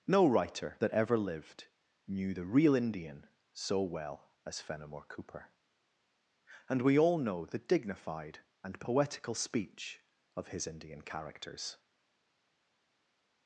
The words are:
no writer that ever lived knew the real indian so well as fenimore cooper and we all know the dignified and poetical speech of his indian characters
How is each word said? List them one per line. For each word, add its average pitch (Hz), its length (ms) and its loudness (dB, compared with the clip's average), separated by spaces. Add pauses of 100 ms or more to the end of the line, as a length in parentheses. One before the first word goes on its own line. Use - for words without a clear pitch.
no 190 200 8
writer 87 520 2
that 107 120 4
ever 110 260 4
lived 87 500 -6 (400)
knew 95 260 -2
the 90 140 -4
real 139 300 6
indian 90 500 -4 (260)
so 98 300 0
well 78 540 -6 (100)
as 80 140 -10
fenimore 73 440 -10
cooper - 480 -14 (1160)
and 127 140 0
we 135 140 6
all 170 220 6
know 95 280 -2
the - 120 -6
dignified 90 800 -2 (240)
and 95 160 -10
poetical 131 560 -2
speech - 680 -6 (320)
of 92 120 -6
his 87 200 -8
indian 80 320 -12
characters - 760 -10 (1700)